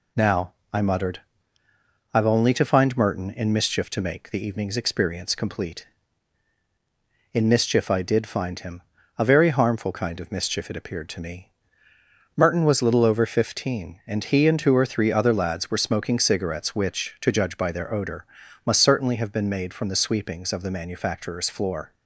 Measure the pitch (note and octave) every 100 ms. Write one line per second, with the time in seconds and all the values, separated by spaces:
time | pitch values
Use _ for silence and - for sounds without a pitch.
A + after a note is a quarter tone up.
0 | _ - G#2+ F#2 F2+ _ _ G#2 G2+ F#2
1 | F#2 F2+ _ _ _ _ _ _ _ _
2 | _ A#2 A2 A2+ A#2 B2+ C#3 C3+ C3+ B2+
3 | G#2 E2+ F#2+ - A2 G#2+ - - - -
4 | F#2 E2+ - G2+ G#2 G2 G2+ A2+ - -
5 | F2+ E2+ F2+ - G#2 - F2 - - _
6 | _ _ _ _ _ _ _ _ _ _
7 | _ _ _ A#2+ A2 A#2 - A2+ - F#2+
8 | F2+ A2 A2 G#2+ F2+ F2+ F2+ F2 _ _
9 | _ - A2+ C#3+ E3 C3 A#2+ A2+ F#2+ -
10 | F2 E2+ E2+ F#2+ - - - F2 - F2+
11 | D#2 - E2+ F2 - _ _ _ _ _
12 | _ _ _ - D#3+ E3+ D#3 C3+ A#2 A#2+
13 | A2+ A2 A#2 - A2+ - C3 A#2 E2+ E2+
14 | - G#2+ - C#3 D3+ D#3+ D3+ B2+ B2+ -
15 | A2 G#2+ A#2 G#2+ E2+ E2+ - G#2+ - G#2+
16 | - A#2+ - G2 F2+ D#2 - G#2+ F#2+ -
17 | - - - G#2+ F2+ - F2+ E2+ - G#2
18 | F#2+ E2 _ - - - - A2 - C#3
19 | B2+ A2+ A2+ A2 G2+ G2 F#2 - G#2 F#2+
20 | - A2 - F2 F#2+ G2 F#2+ F#2+ E2+ F2
21 | G2 E2 - F2 - - G2 E2+ - _